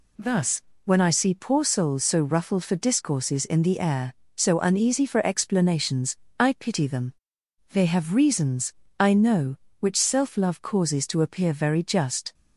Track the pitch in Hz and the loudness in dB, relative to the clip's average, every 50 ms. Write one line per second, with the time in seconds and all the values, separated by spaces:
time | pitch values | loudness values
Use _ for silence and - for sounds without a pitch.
0 | _ _ _ - 202 240 254 185 127 - - - _ - - - _ 196 185 185 | _ _ _ -8 -4 -2 -2 -2 -2 -2 -4 -6 _ -18 -20 -10 _ 2 4 4
1 | 180 170 160 - - 196 180 - - - 262 294 302 - - 214 170 147 139 135 | 4 2 2 2 0 0 -2 -2 -2 0 0 0 0 0 0 0 0 0 0 -2
2 | - - - 165 151 135 156 165 170 - 208 185 170 - 196 170 - 254 247 - | -2 0 0 0 0 2 0 -2 -2 -2 -4 -4 -2 -4 -6 -2 0 -2 -2 -2
3 | - - 147 131 131 - 143 139 - - - 160 165 180 185 - 180 165 139 131 | -2 -2 -4 -4 -2 -2 -4 -4 -2 0 0 0 2 2 0 0 -2 -2 -2 -2
4 | 127 131 - _ - _ _ - - 202 170 165 - 180 190 196 226 240 247 - | -4 -6 -10 _ -20 _ _ -2 0 2 2 2 2 0 2 2 2 0 2 0
5 | 277 254 - 226 - 196 190 - - - 196 185 180 180 170 156 - - 135 127 | -2 0 0 0 0 0 -2 -2 -4 0 2 2 4 4 2 0 -2 -2 -2 -2
6 | 127 - - - - - _ - 240 262 262 _ - 240 - - 147 131 143 127 | -2 -4 -8 -10 -16 -20 _ 0 0 0 0 _ -6 -6 -2 -2 -2 -2 -2 -4
7 | 123 127 - _ _ _ _ _ _ _ _ _ _ _ - 196 185 165 170 185 | -6 -6 -10 _ _ _ _ _ _ _ _ _ _ _ 0 0 2 2 2 0
8 | 156 160 185 254 294 294 247 - 156 135 127 127 - - _ - - - _ - | -2 0 2 2 2 2 2 0 0 0 0 -4 -6 -8 _ -16 -20 -20 _ 0
9 | 196 202 202 202 214 240 226 170 139 131 139 _ - - - _ - 196 196 - | 2 4 4 4 4 4 4 2 0 -2 -4 _ -14 -20 -10 _ -4 -2 0 0
10 | - - - 269 277 - - 208 190 180 175 - - - - 196 175 147 151 139 | -2 0 0 0 -2 0 -2 -2 -2 -2 -2 -4 -8 -2 0 0 0 0 0 -2
11 | 139 - - 165 160 - - - 185 170 147 147 156 151 156 165 170 - - 190 | -4 -2 0 0 0 0 -2 -2 -2 -2 0 0 0 0 0 0 -2 0 -2 0
12 | 143 127 - - - - _ _ _ _ _ | 0 -2 -4 -8 -10 -12 _ _ _ _ _